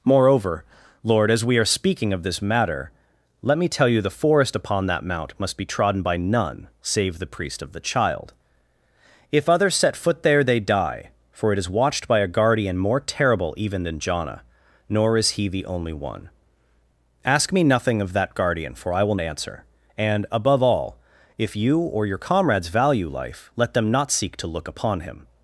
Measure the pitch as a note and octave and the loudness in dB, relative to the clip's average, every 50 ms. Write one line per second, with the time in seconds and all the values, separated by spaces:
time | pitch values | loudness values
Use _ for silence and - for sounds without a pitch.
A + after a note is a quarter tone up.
0 | _ B2+ C3+ C#3 C3 C3 C#3 B2 G2 F#2 E2 D#2+ - _ _ - - - _ _ | _ 6 6 6 8 6 6 4 2 -2 -6 -6 -10 _ _ -20 -20 -20 _ _
1 | - A2+ A2+ G#2+ G#2+ G#2+ A#2 A2 A2+ A#2+ B2 A#2 A2 - - - - F#3+ F#3+ - | 0 2 4 4 4 4 2 2 2 2 2 2 2 2 0 0 0 -2 0 0
2 | - G#2 G2 F2+ E2 F#2+ E2 - G2+ G2+ A2 A#2+ A2 F2 D#2 C2+ C2 - _ _ | -2 -2 -2 -2 -4 -6 -6 -4 -2 0 2 2 0 0 -2 -8 -8 -12 _ _
3 | _ _ _ _ _ _ _ _ - A#2+ D3 D#3+ F3+ E3 - - C#3 B2 A#2+ A2 | _ _ _ _ _ _ _ _ -2 0 0 0 0 -2 0 2 2 4 4 2
4 | G2 G2 - - - D3+ D#3 D3 C3+ - - - - - G#2 G2 F#2+ F#2 F2 D#2 | 0 -2 -4 0 2 4 4 4 2 2 -2 -6 -4 -2 -2 -2 0 -2 -2 -4
5 | - F2+ F2 E2 D#2 D#2 - - G2+ F#2 - - G2 - - - G#2+ G2+ G2 G2 | -4 -6 -6 -6 -6 -10 -8 -8 -8 -6 -6 -8 -8 -8 -2 0 0 0 0 0
6 | F2 F2+ F2 F2 F2 F#2 A2+ A#2+ G2+ D2 A#1+ - - - _ _ _ - - G#2+ | -2 -2 -2 -2 -2 0 0 0 0 -2 -6 -12 -18 -20 _ _ _ -4 -2 -2
7 | G2 F#2+ E2 E2 F2+ - - - F2 C#2+ - - D#2 C#2 - E2 - - - B2+ | -2 -2 -4 -8 -12 -12 -10 -12 -12 -10 -10 -12 -14 -14 -14 -12 -10 -4 -2 0
8 | A2 F2+ D2+ - - - _ _ _ _ _ _ _ _ _ _ _ _ _ _ | 0 0 -2 -4 -10 -18 _ _ _ _ _ _ _ _ _ _ _ _ _ _
9 | _ _ _ _ _ _ - D3 C#3+ - E3+ E3+ G3+ F#3+ - - - D3+ - - | _ _ _ _ _ _ 0 0 4 4 2 4 4 2 2 2 2 0 0 0
10 | - E3+ E3 - - D#3+ D3 C#3+ C#3 B2 B2 A#2 G2+ - G#2 G2 F2+ D2 A#1+ A1+ | -2 -2 -2 2 2 4 4 4 4 4 2 0 2 2 0 2 0 -2 -6 -10
11 | - - _ _ _ _ _ - - A2 G2+ G2 F2+ F#2 F#2 A#2 B2+ D3 - - | -14 -20 _ _ _ _ _ -2 0 0 0 0 -2 -2 0 0 0 0 0 -4
12 | - - A#2+ G#2+ G2+ F2 E2+ A2+ A2 A2+ A2+ A2 G2+ F#2+ F2+ F#2 F#2+ G2+ A#2+ C#3+ | 0 2 2 2 2 2 2 2 4 4 4 2 0 -2 -2 -2 0 0 0 -2
13 | - - - - D3 B2+ A#2 F2+ F2+ D#2 - D#2+ G#2+ G#2 G2 F#2 F2 E2+ E2 D2+ | -4 -6 -2 0 2 2 2 2 0 -6 -4 -6 -6 -4 -4 -4 -4 -6 -6 -6
14 | - F#2+ F2 F2 D#2+ C#2+ G#1 - _ _ _ _ _ _ _ _ _ _ G#2 G#2+ | -4 -4 -2 -2 -4 -6 -10 -14 _ _ _ _ _ _ _ _ _ _ 0 2
15 | A2 A2+ A2+ A2+ A2 - - - G2+ G2 F2+ F#2+ - - F2+ F2 E2+ E2 D#2+ C#2+ | 2 4 2 2 2 0 -2 -2 -4 -4 -4 -6 -6 -6 -6 -6 -6 -6 -8 -8
16 | C#2 C2 G1+ G1+ - - _ _ _ _ _ _ _ _ _ _ _ _ _ _ | -10 -10 -10 -12 -16 -20 _ _ _ _ _ _ _ _ _ _ _ _ _ _
17 | _ _ _ _ _ B2 C#3 D3+ - - F#3 F#3+ E3+ C#3+ C3 A#2+ - C3 A#2 G#2+ | _ _ _ _ _ 0 2 2 0 0 2 4 4 6 4 4 2 0 0 0
18 | G2+ F2+ F2+ G2+ F#2+ - _ - F#2+ F2+ E2+ E2 D#2 C2 A#1 - - F2+ F2 F#2 | -2 -2 0 -2 -2 -2 _ -2 0 0 0 -2 -6 -10 -12 -10 -6 -4 0 0
19 | G#2 G#2 G#2+ F#2+ E2 D#2+ D2+ - - - - - - _ _ _ _ _ _ - | 0 0 0 -2 -2 -4 -6 -8 -10 -12 -12 -18 -20 _ _ _ _ _ _ -4
20 | G#2+ G#2+ G#2+ G#2 G2+ - - A#2 G#2+ C3+ C#3 B2+ B2+ B2 A2 D#2+ B1 A1 - _ | -2 0 0 -2 -2 -4 -4 0 2 2 2 4 4 2 2 0 -2 -6 -10 _
21 | _ _ _ _ _ _ _ - A2 G2+ - G#2 G#2+ B2+ D3+ E3 E3+ - - G#2+ | _ _ _ _ _ _ _ -6 -6 -4 -2 -2 0 2 2 2 0 -2 -2 -2
22 | G#2+ G2+ G2 - - - F3 G3 F#3+ D3 G#2+ F#2+ E2+ E2 F2 A2+ C3 D3 C#3+ G#2+ | -2 -2 -4 -6 -2 0 0 2 2 2 0 0 -2 0 0 2 2 2 2 0
23 | F2 D#2 C2+ C2 C2 B1 - - - - _ - A#2+ A#2 - B2 A2 G#2+ A#2 C3+ | -2 -4 -6 -8 -10 -10 -12 -16 -20 -14 _ -2 -2 0 0 0 0 2 0 0
24 | C#3+ C3+ - - G#2+ F2 - - - E2+ E2 E2 - D#2+ D2+ - - A2+ G2+ F2 | 0 -2 -4 -4 -4 -6 -8 -8 -8 -6 -6 -6 -8 -8 -10 -4 -4 -2 -2 -4
25 | D#2 - G#1+ - - _ _ _ | -6 -10 -14 -16 -20 _ _ _